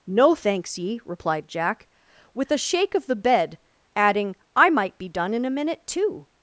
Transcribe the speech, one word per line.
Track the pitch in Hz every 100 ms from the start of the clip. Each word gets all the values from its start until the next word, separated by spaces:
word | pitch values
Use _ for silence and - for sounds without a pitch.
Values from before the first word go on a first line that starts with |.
| -
'No, | 196 285
thanks | 330 208 196 - -
ye,' | 180 226
replied | - 175 170 156 147
Jack, | 170 170 220 _ _ _ _ _
with | 233 269
a | 294
shake | - 349 392
of | 381
the | 262
bed, | 226 247 233 156 160 _ _ _
adding, | - 208 202 202 185 _
'I | - 339
might | 285 190 _
be | 185
done | 170 180
in | 233
a | 254
minute | 269 302 320
too.' | - 339 403 151 151 _